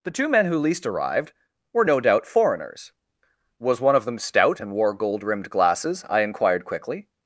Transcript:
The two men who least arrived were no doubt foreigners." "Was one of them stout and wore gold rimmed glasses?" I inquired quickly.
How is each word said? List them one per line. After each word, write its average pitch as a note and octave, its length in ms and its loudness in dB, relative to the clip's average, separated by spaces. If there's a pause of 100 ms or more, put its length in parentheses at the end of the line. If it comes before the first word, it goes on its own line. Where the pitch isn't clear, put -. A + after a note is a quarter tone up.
The F#3 80 -8
two C4+ 160 -2
men A3+ 180 2
who E3+ 120 -2
least D#3 280 -2
arrived F2 480 -4 (400)
were A#3 120 2
no D3+ 160 2
doubt A2+ 260 4
foreigners." F#2 680 -2 (680)
"Was A#2+ 220 -2
one C3+ 140 4
of A2+ 100 2
them A#2 140 -6
stout B2 420 2
and G#2+ 120 -10
wore G#2 220 0
gold G#2 300 -4
rimmed G2+ 260 -4
glasses?" G2 600 0
I G#2+ 120 0
inquired G2 440 -2
quickly. B2+ 440 -10 (160)